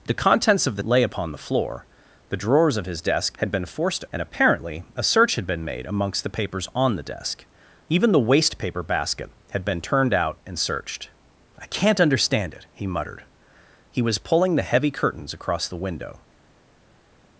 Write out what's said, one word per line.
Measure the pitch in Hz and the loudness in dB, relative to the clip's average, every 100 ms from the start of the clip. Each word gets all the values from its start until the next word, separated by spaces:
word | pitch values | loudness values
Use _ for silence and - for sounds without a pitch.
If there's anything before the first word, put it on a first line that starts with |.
| - | -4
The | |
contents | 123 190 226 - 202 | 0 2 4 4 2
of | 135 101 | 0 -2
the | |
lay | 104 123 | 2 2
upon | 113 - 85 | 2 -2 -6
the | 73 | -8
floor; | - 127 67 58 - _ _ _ _ | -4 -2 -2 -8 -14 _ _ _ _
the | 95 | -4
drawers | 101 143 165 110 | 2 4 4 2
of | 90 | -2
his | 80 | -2
desk | 98 80 - - | 0 0 0 -4
had | 107 | -2
been | 92 87 | -2 -2
forced | - 180 - - | -2 -2 -2 -8
and | 85 | -6
apparently | 82 - 262 120 82 80 87 - | -6 2 2 2 -2 -8 -10 -4
a | |
search | - 220 226 | 0 2 2
had | - | 0
been | 90 85 | -2 -4
made | 80 64 | -4 -6
amongst | 64 101 98 - | -4 -2 -2 -2
the | - | -6
papers | - 101 95 - | -4 -4 -4 -4
on | 123 131 | 0 0
the | 92 | 0
desk. | 69 50 - - - _ - - _ | -6 -10 -8 -10 -14 _ -20 -20 _
Even | 170 226 | 2 6
the | 170 | 6
waste | 113 143 156 - | 6 4 4 -2
paper | 95 90 | -6 -4
basket | 85 85 73 - - - _ | -2 -2 -2 -6 -10 -14 _
had | 101 | -4
been | 90 87 | -2 -4
turned | - 139 131 | 0 2 4
out | 95 80 - - | 2 0 -4 -12
and | 87 | -6
searched. | - 71 - - - _ _ _ _ - | -4 -4 -6 -14 -14 _ _ _ _ -20
"I | - | -12
can't | - 202 196 | 0 2 4
understand | 160 131 - 120 90 | 4 4 2 0 -2
it," | - - | -8 -20
he | - 98 | -6 -4
muttered. | 87 69 50 - _ _ - - _ _ | -2 -4 -10 -20 _ _ -20 -20 _ _
He | - | 0
was | 117 107 | 0 0
pulling | - 165 185 | 2 2 4
the | 156 | 2
heavy | 101 127 143 | 2 0 0
curtains | - 131 78 73 | 0 -2 -2 -12
across | 82 - 85 - | -8 -4 -2 -4
the | 87 | -4
window. | 92 78 52 - _ _ _ _ _ _ _ _ _ _ _ | -4 -6 -10 -14 _ _ _ _ _ _ _ _ _ _ _